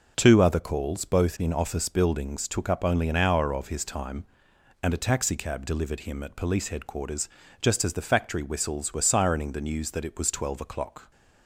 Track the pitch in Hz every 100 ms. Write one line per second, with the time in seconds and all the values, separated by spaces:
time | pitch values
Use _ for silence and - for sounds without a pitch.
0 | _ - 123 110 90 82 - 73 69 95
1 | - 90 87 - 85 80 85 85 - 92
2 | 87 73 69 73 - - 90 90 90 87
3 | 80 82 92 85 73 67 - 73 - 78
4 | 65 69 - _ _ _ _ _ 90 85
5 | - 127 - - - 67 69 80 76 73
6 | - 69 69 - 90 98 - 76 - 71
7 | 67 73 - - - - 117 110 92 -
8 | - 117 - 87 71 78 - 73 71 76
9 | - 113 95 80 73 71 76 78 78 80
10 | 78 - 80 - 71 69 73 - 65 -
11 | - _ _ _